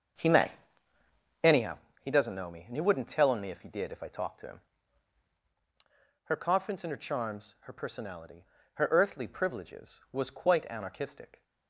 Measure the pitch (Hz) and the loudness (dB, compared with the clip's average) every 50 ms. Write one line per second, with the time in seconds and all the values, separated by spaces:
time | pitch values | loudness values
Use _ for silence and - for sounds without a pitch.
0 | _ _ _ - - 165 165 127 78 - - - _ _ _ _ _ _ _ _ | _ _ _ -2 2 6 6 6 6 4 -4 -16 _ _ _ _ _ _ _ _
1 | _ _ _ _ _ _ _ _ - 165 156 127 113 90 76 - _ _ _ _ | _ _ _ _ _ _ _ _ 6 6 6 6 4 0 -8 -12 _ _ _ _
2 | _ 143 135 147 123 117 98 95 92 87 85 85 87 110 120 139 170 196 190 139 | _ 2 2 2 2 2 -4 -6 -6 -8 -10 -14 -14 -8 -6 0 2 2 2 2
3 | 120 - - - 151 135 123 107 98 98 87 - - 90 - 104 92 - 85 - | -2 -4 2 4 4 4 4 0 -2 -6 -8 -10 -14 -10 -6 -6 -6 -6 -6 -10
4 | 82 78 - - 92 87 - - - 60 50 - _ _ _ _ _ _ _ _ | -12 -12 -6 -6 -6 -6 -6 -10 -14 -14 -14 -16 _ _ _ _ _ _ _ _
5 | _ _ _ _ _ _ _ _ _ _ _ _ _ _ _ _ _ _ _ _ | _ _ _ _ _ _ _ _ _ _ _ _ _ _ _ _ _ _ _ _
6 | _ _ _ _ _ _ 160 151 - 175 180 190 - - 196 - - 165 143 120 | _ _ _ _ _ _ -4 -2 0 0 0 0 0 -4 -8 -6 -6 -8 -8 -8
7 | - - 151 127 113 110 104 104 - - _ _ _ - 123 - - 123 - - | -6 -6 -4 -4 -2 -4 -6 -8 -12 -16 _ _ _ -18 -12 -10 -10 -8 -8 -8
8 | 113 98 90 85 82 82 80 85 - _ _ _ _ _ _ - 151 - 156 170 | -8 -8 -10 -12 -14 -16 -20 -20 -20 _ _ _ _ _ _ 0 2 4 6 4
9 | 196 196 - 147 123 101 - - 185 185 139 104 82 - - - - - - - | 4 4 0 -8 -8 -8 -4 -2 -2 -2 -2 -6 -10 -10 -14 -16 -16 -18 -20 -20
10 | _ _ - 131 131 - - - - 180 180 156 - - 104 110 101 92 - - | _ _ -4 -4 -4 -4 -6 0 2 4 4 4 2 -4 -8 -8 -8 -8 -6 -8
11 | 143 135 - - - _ - _ _ _ _ _ _ | -8 -8 -8 -18 -20 _ -20 _ _ _ _ _ _